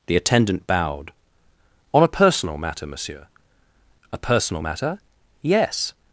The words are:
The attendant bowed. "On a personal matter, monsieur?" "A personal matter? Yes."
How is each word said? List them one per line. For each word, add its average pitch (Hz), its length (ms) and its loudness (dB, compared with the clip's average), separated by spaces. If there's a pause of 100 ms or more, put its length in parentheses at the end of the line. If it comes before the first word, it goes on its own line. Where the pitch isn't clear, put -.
The 85 80 2
attendant 104 500 2
bowed. 76 460 -2 (800)
"On 147 80 8
a 165 60 6
personal 160 500 2
matter, 76 300 -8
monsieur?" 71 400 -12 (840)
"A - 60 -10
personal 101 460 0
matter? 127 420 -6 (400)
Yes." 185 500 -2 (200)